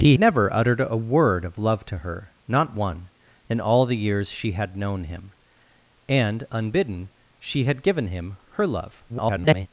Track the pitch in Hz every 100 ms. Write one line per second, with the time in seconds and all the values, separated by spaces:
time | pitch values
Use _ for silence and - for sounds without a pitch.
0 | 147 139 226 147 101 107 117 120 131 113
1 | 113 147 135 90 87 107 110 110 - 87
2 | 87 87 98 _ - 127 160 107 101 85
3 | 92 _ _ _ _ 117 107 120 127 117
4 | 104 101 101 - 113 90 101 98 101 95
5 | 82 87 98 _ _ _ _ _ _ _
6 | - 135 110 110 - 113 110 156 151 90
7 | 92 _ _ _ - 147 127 139 190 175
8 | 104 90 87 98 _ - 202 98 92 -
9 | - 117 113 95 87 92 98